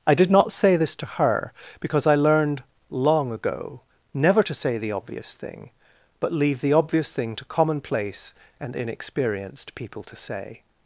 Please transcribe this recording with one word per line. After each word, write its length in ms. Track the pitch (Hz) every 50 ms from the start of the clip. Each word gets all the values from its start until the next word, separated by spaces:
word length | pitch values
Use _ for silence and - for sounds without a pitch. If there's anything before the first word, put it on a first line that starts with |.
| _
I 80 | - 147
did 180 | 135 - 175
not 200 | 196 196 - -
say 240 | - - - 196 185
this 200 | 160 160 147 -
to 80 | - 139 - -
her, 360 | - 156 123 104 - - - _ - - - - _
because 280 | - - - 147 -
I 80 | 156 147
learned 480 | 143 143 151 156 156 151 147 147 135 - _ _ _ _ _
long 420 | - 131 127 151 160 156 135 123
ago 500 | 113 107 - 107 65 - - - - 123 _ _ _ _ _ _ -
never 300 | - 139 170 196 220 202
to 100 | - 143
say 240 | - - 139 120
the 140 | 110 110 107
obvious 440 | 104 98 - - - - - - - _
thing, 300 | - - - - - - _ _ _ _ _ _ _ _ _ _
but 140 | - - 170
leave 280 | 151 147 147 139 123
the 120 | - 139 143
obvious 380 | 160 156 156 - 160 151 -
thing 240 | - - 120 113 110
to 100 | - -
commonplace 880 | _ - - 160 156 156 143 - - 131 113 104 101 95 - - - _ _ - _ _ _
and 160 | - 120 131
inexperienced 1000 | 139 120 113 107 _ - - _ - 131 113 104 98 98 98 139 - - - _
people 280 | - 120 101 - 107 98
to 120 | - -
say. 460 | - - - 117 98 98 104 117 - _ _ _ _ _